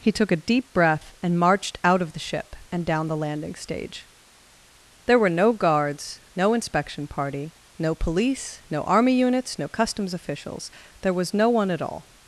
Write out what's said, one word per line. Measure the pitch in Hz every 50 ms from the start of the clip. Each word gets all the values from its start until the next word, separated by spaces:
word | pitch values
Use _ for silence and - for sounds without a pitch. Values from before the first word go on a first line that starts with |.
He | - 226
took | - - 220 -
a | 180
deep | 160 - - 233 262 247 - _
breath | 185 170 160 156 156 - - - -
and | - 175 175 170
marched | 175 175 196 202 - - - - -
out | 180 185 185
of | 180 156 -
the | 151
ship | - - - - - - - - - -
and | - 175 170
down | 175 160 156 160
the | 160 160
landing | 156 156 151 151 151 160 170 170
stage. | - - - - - - - - - - - - - - _ _ _ - _ - - - _ _ - _ - - - -
There | - 240 247
were | 214 185
no | 165 170 196 226 233
guards, | 208 196 170 156 147 147 147 143 147 - - - - - - -
no | 180 185 208
inspection | 233 233 - - - 156 147 - - - 143 147
party, | - - 139 139 135 143 143 160 _ _ _ _ _ -
no | 165 160 160
police, | - - 175 160 180 226 262 269 - - - - - - -
no | 160 147
army | - - 180 214 247 254
units | 254 254 254 254 247 254 - - - -
no | 143 -
customs | - - 233 - - - 202 185 180
officials. | 170 - - 143 - - - - - - - - - - - - -
There | - 190
was | 180 180 180 170 -
no | 202 214 240
one | 240 226 202 190
at | 175 151
all. | 151 - - 165 - - - _ _